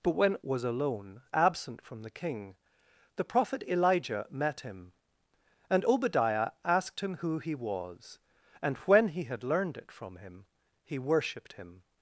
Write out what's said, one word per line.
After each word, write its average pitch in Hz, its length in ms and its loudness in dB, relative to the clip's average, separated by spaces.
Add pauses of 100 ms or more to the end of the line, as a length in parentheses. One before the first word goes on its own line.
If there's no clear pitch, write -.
But 165 120 2
when 190 280 4
Was 131 200 -2
alone, 117 680 -4
absent 156 480 2
from 110 220 -14
the 113 80 -12
king, 107 460 -6 (580)
the - 80 -4
prophet - 460 2
Elijah 175 640 2
met 147 300 -2
him; 95 320 -12 (760)
and 185 160 2
Obadiah 131 640 2 (120)
asked 175 380 0
him 190 140 -4
who 160 240 -4
he 156 140 -4
was; 95 640 -6 (440)
and 139 160 0
when 208 320 6
he 156 140 -6
had 117 200 -6
learned 160 320 0
it - 160 -16
from 92 240 -12
him, 92 300 -16 (400)
he 143 120 -6
worshipped 147 560 0
him. 92 280 -16 (200)